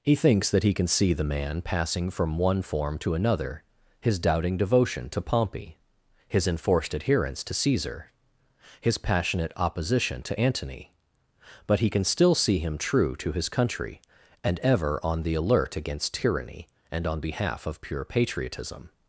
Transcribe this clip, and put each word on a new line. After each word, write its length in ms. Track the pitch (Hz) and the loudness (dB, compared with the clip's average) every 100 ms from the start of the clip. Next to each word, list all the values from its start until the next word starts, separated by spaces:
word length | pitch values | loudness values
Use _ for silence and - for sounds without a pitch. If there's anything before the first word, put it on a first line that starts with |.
He 140 | - | 4
thinks 340 | 147 156 104 - | 6 6 4 4
that 140 | 98 | 4
he 100 | 101 | 4
can 140 | 95 87 | 2 0
see 260 | - 98 | 4 2
the 100 | 80 | 2
man 380 | 73 73 71 78 | 0 0 -2 -4
passing 480 | - 90 82 90 90 | -2 -2 0 -2 -4
from 300 | - 82 78 | -2 -2 2
one 240 | 92 95 | 2 2
form 340 | 95 76 73 76 | -2 -4 -2 -2
to 140 | - | -2
another, 500 | 80 110 98 65 69 _ _ _ _ | 0 0 0 -4 -8 _ _ _ _
his 180 | 120 95 | -2 2
doubting 400 | 82 80 87 92 | 2 2 0 0
devotion 520 | 98 127 123 - 60 | 2 4 4 -2 -6
to 120 | - | -6
Pompey, 560 | - 120 110 - 110 - _ _ _ _ _ | 0 0 0 -6 -14 -18 _ _ _ _ _
his 200 | 101 92 | 0 0
enforced 480 | 82 - 87 - | -2 2 2 2
adherence 480 | 76 - 139 69 64 | -6 0 0 0 -6
to 100 | - | -8
Caesar, 580 | - 143 127 - - - _ _ _ _ _ - - | -2 0 0 -2 -10 -16 _ _ _ _ _ -20 -4
his 180 | 117 - | -2 -2
passionate 540 | - 90 - 92 80 | 0 0 2 -2 -2
opposition 680 | - 87 - 82 123 - 62 | -2 -2 -2 -2 0 0 -6
to 160 | - - | -6 0
Antony, 560 | 123 - 67 64 - _ _ _ _ _ - - - | 0 0 -8 -12 -18 _ _ _ _ _ -20 -18 0
but 140 | 104 | 4
he 80 | 110 | 4
can 160 | 104 95 | 2 0
still 280 | - 180 | 4 4
see 260 | 165 - 92 | 6 2 2
him 180 | 80 78 | 0 -4
true 360 | - 135 76 - | 0 2 2 0
to 160 | - | -4
his 160 | 82 - | -2 -2
country, 500 | - 120 - 58 - _ _ _ _ | 0 0 -2 -8 -10 _ _ _ _
and 160 | 87 90 | -2 0
ever 420 | 131 117 76 73 | 2 2 2 0
on 200 | 82 82 | 0 0
the 100 | 80 | 0
alert 420 | 80 85 117 - 82 | 0 4 2 2 -4
against 380 | 73 - - | -6 -6 -6
tyranny 560 | - 123 78 62 71 - _ _ | -2 0 0 -6 -14 -18 _ _
and 160 | 85 85 | -4 -2
on 140 | 80 | -2
behalf 460 | 80 - 98 - 85 | -6 -4 -4 -4 -8
of 160 | 78 | -10
pure 240 | - 71 - | -8 -8 -2
patriotism. 840 | 120 120 - 64 - - - 82 _ | 0 0 -2 -6 -8 -10 -12 -16 _